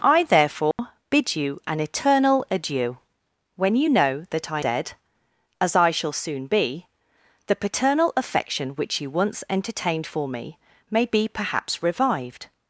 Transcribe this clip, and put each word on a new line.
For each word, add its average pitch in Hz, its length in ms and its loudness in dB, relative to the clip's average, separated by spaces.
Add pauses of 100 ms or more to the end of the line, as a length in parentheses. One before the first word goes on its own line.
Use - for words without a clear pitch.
I, 320 220 4
therefore, 156 640 2 (220)
bid - 240 0
you 143 320 -4
an 156 120 -2
eternal 269 720 2
adieu. 131 480 -2 (580)
When 196 200 2
you 294 140 2
know 156 420 2
that - 200 -4
I 151 120 -4
dead, 135 340 -2 (640)
as 180 160 -2
I 175 160 6
shall 156 220 -4
soon 135 340 -6
be, 165 400 0 (600)
the 202 80 0
paternal 277 600 0
affection - 560 -4
which 143 300 -6
you 143 80 -8
once 170 400 -2
entertained 190 560 -4
for 147 240 -4
me 120 300 -10 (320)
may 226 160 2
be 214 200 2
perhaps - 540 -6
revived.' 170 680 -2 (220)